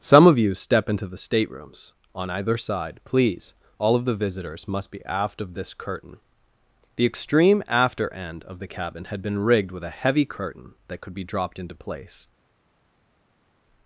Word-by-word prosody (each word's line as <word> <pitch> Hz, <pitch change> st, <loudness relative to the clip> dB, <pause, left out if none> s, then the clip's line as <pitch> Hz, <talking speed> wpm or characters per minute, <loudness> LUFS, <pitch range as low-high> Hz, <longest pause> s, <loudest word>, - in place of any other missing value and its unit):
"Some 145 Hz, +4 st, +11 dB
of 165 Hz, -8 st, +9 dB
you 100 Hz, -4 st, +2 dB
step 110 Hz, +3 st, +2 dB
into 105 Hz, -1 st, -2 dB
the 95 Hz, 0 st, -12 dB
staterooms, 110 Hz, -2 st, -3 dB, 0.2 s
on 95 Hz, -1 st, -6 dB
either 100 Hz, +5 st, -1 dB
side, 115 Hz, -, -5 dB
please. 125 Hz, -8 st, 0 dB, 0.2 s
All 110 Hz, +3 st, +3 dB
of 120 Hz, 0 st, 0 dB
the 125 Hz, -2 st, 0 dB
visitors 95 Hz, -5 st, -6 dB
must 100 Hz, 0 st, -4 dB
be 100 Hz, -, -14 dB
aft 100 Hz, +3 st, -3 dB
of 95 Hz, -4 st, -9 dB
this -, -, -7 dB
curtain." -, -, -10 dB, 0.8 s
The 120 Hz, -, +3 dB
extreme 175 Hz, -, +4 dB
after 125 Hz, +1 st, +2 dB
end 85 Hz, -4 st, -11 dB
of 95 Hz, -1 st, -14 dB
the 95 Hz, -, -10 dB
cabin 85 Hz, -1 st, -8 dB
had 100 Hz, -2 st, -6 dB
been 100 Hz, 0 st, -3 dB
rigged 105 Hz, -3 st, +3 dB
with 90 Hz, -2 st, -11 dB
a 85 Hz, -, -7 dB
heavy 135 Hz, -, +2 dB
curtain 60 Hz, -, -10 dB
that -, -, -11 dB
could -, -, -13 dB
be 95 Hz, 0 st, -8 dB
dropped 90 Hz, -1 st, -5 dB
into 90 Hz, -1 st, -11 dB
place. -, -, -12 dB
100 Hz, 180 wpm, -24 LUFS, 90-120 Hz, 0.8 s, Some